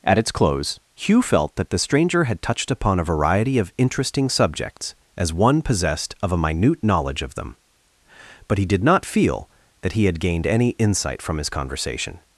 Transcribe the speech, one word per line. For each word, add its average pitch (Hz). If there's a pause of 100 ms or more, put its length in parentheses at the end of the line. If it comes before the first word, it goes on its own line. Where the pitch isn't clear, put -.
At 98
its 110
close, 71 (160)
Hugh 226
felt 80
that -
the 92
stranger 170
had 117
touched -
upon 101
a 85
variety 90
of 92
interesting 131
subjects, - (220)
as 82
one 120
possessed 87
of 92
a 90
minute 82
knowledge 80
of -
them. - (920)
But 104
he 98
did 92
not 175
feel 90 (320)
that -
he 107
had 85
gained 85
any 117
insight 101
from 82
his 73
conversation. 67 (200)